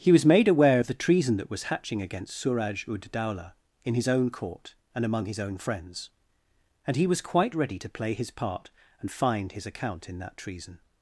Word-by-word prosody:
He 180 - +6
was 165 -2 +8
made 190 +9 +8
aware 145 -8 +7
of 120 -1 +1
the - - -3
treason 170 -9 +3
that 100 - -6
was - - -5
hatching 105 - -4
against 95 +1 -9
Suraj 110 -7 -2
ud 105 -3 -8
Dowlah 100 -5 -5 0.3
in 120 - -2
his 120 +1 0
own 125 -1 +3
court - - -11 0.2
and 120 - -2
among 110 -2 -1
his 110 +2 -7
own 100 -2 -5
friends, 90 -5 -7 0.8
and 140 - 0
he 170 +6 +3
was 180 -3 +1
quite 180 +7 +1
ready 135 - -2
to - - -11
play 110 0 -4
his - - -6
part - - -7 0.3
and - - -7
find 105 -8 -1
his 105 - -10
account - - -8
in 90 -1 -11
that 90 - -12
treason. 90 -2 -12
115 Hz, 210 wpm, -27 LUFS, 100-140 Hz, 0.8 s, was